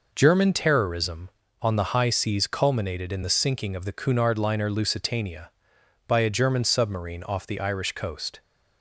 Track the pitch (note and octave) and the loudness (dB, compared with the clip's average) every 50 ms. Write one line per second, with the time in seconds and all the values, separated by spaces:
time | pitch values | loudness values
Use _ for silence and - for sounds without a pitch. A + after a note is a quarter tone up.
0 | _ _ _ - C3+ D3+ F3+ F#3+ G3 G3 F3+ - - D#3 D3 C3 G#2 F2+ E2+ F2 | _ _ _ 6 6 6 8 6 4 4 2 2 2 2 4 4 2 0 -2 -4
1 | - F#2 E2 D#2+ F2+ - _ _ _ _ _ _ - A2+ A2 G#2 F#2+ - - B2 | -4 -4 -6 -10 -12 -16 _ _ _ _ _ _ 0 0 2 2 0 0 0 0
2 | B2 A#2+ A2+ - - A2+ G#2 G2+ - - - - C#3 C#3+ C3+ A#2 G2+ F#2+ F#2 F2 | 2 2 0 0 0 0 0 0 -2 -4 0 2 2 2 2 2 -2 -2 -4 -6
3 | F2+ F2+ G2 F#2+ F2+ F2+ - - - C#3+ C3 - - G2+ F#2+ F2+ F#2 G2+ - - | -6 -6 -4 -4 -2 -2 -2 0 0 0 -2 -2 -4 -4 -4 -4 -6 -6 -8 -4
4 | - C3+ B2+ A#2+ A#2 A#2 A2+ G#2+ G#2 G#2+ A2 G#2+ G#2 G#2+ G2+ A2 G#2+ - - - | -2 0 2 2 2 2 2 2 0 0 0 0 0 0 0 0 0 -2 -2 -4
5 | - - A#2+ A#2 G#2+ F#2+ E2+ D#2 E2 - _ _ _ _ _ _ _ _ _ _ | -4 -4 -4 -4 -4 -6 -8 -10 -16 -18 _ _ _ _ _ _ _ _ _ _
6 | _ - A#2+ A#2 A2+ A2 G2+ A#2 B2+ C3 C3 B2 A#2+ - - - A#2 G#2 G2+ F2+ | _ 2 2 4 4 2 2 2 2 2 2 0 0 0 2 2 0 0 -2 -8
7 | F2 E2+ E2+ E2+ F2+ - G2+ F#2 - - G#2 - G2 G2 G2+ F#2+ F#2 - - - | -8 -8 -8 -8 -6 -4 -4 -4 -4 -6 -6 -4 -2 -2 -2 -2 -4 -6 -6 -6
8 | - F2+ D#2 - - - - - _ _ _ _ _ _ _ _ | -6 -6 -6 -6 -10 -10 -10 -12 _ _ _ _ _ _ _ _